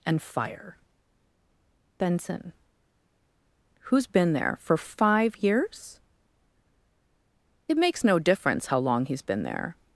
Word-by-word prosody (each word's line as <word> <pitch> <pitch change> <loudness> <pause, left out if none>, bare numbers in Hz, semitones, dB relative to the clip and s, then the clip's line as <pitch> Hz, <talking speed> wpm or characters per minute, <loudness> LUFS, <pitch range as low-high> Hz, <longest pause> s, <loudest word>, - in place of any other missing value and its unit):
and 160 0 0
fire - - -7 1.2
Benson, 180 +1 -3 1.3
who's 260 0 +2
been 175 -7 +3
there 145 - -1
for 165 - 0
five 215 +4 +2
years?" 225 - -1 1.7
"It 320 - +1
makes 345 +1 +2
no 195 -8 +5
difference 180 +4 +1
how 135 - +1
long 125 -1 +1
he's 135 0 -5
been - - -4
there. - - -7
185 Hz, 110 wpm, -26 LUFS, 160-225 Hz, 1.7 s, no